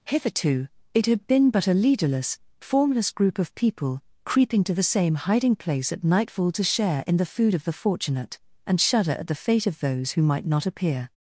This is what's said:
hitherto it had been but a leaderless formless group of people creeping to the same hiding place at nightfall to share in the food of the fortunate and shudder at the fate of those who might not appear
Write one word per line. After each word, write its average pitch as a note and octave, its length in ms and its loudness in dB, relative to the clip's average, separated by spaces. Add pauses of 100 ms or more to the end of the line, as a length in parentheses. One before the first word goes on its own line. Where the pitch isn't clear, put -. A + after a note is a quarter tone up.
hitherto C#3+ 600 -2 (260)
it A3+ 120 2
had A#3 200 0
been C4+ 260 4
but G3+ 160 0
a F#3 60 2
leaderless F#3 640 0 (220)
formless C4+ 520 0
group G3 280 0
of F3 160 -4
people C#3 460 -2 (240)
creeping A#3+ 400 2
to F#3 80 -4
the F#3 100 0
same F3 320 0
hiding A3+ 400 0
place C#3 360 -4
at - 120 -8
nightfall F3+ 480 0
to G3+ 120 -4
share F3 420 -2
in F3 100 0
the F3 100 0
food A3 280 0
of D#3+ 120 -2
the E3 80 -4
fortunate C#3 680 -4 (280)
and F3+ 140 0
shudder F3+ 320 0
at - 140 -4
the D3+ 80 -2
fate A3+ 320 0
of E3+ 140 -4
those C3 320 -2
who D#3+ 100 2
might D3+ 240 0
not D3+ 180 0
appear C#3+ 460 -4 (220)